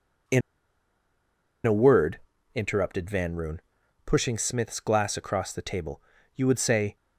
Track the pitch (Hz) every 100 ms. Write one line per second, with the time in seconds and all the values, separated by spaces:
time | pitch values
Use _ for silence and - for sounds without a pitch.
0 | _ _ _ 127 - _ _ _ _ _
1 | _ _ _ _ _ _ 117 104 131 113
2 | 76 - - _ _ 120 104 104 90 98
3 | 87 101 85 85 80 80 _ _ _ _
4 | - 151 - 113 - 123 113 - - 107
5 | 101 - - 98 90 - - 95 78 -
6 | _ _ _ - 131 127 - 110 104 -
7 | _